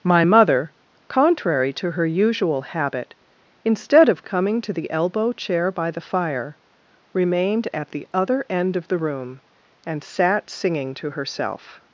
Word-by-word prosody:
My 175 -2 +5
mother, 220 +6 +6 0.4
contrary 175 - +2
to 175 +3 -4
her 170 0 0
usual 175 -5 +1
habit, 140 -5 -5 0.5
instead 285 +8 +6
of - - +2
coming 200 +5 -1
to 210 - -5
the 165 -4 -6
elbow 180 +9 0
chair 180 -3 -1
by 170 -3 -3
the 170 - -8
fire, 150 -7 -3 0.6
remained 185 +5 +1
at 150 -2 -5
the 145 - -9
other 255 +9 0
end 185 -1 -1
of 175 0 -8
the 185 - 0
room, 135 -6 -5 0.5
and 155 -3 -6
sat 190 +3 0
singing 145 -8 -3
to 150 +1 -7
herself. 140 -1 -7
175 Hz, 150 wpm, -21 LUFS, 150-200 Hz, 0.6 s, mother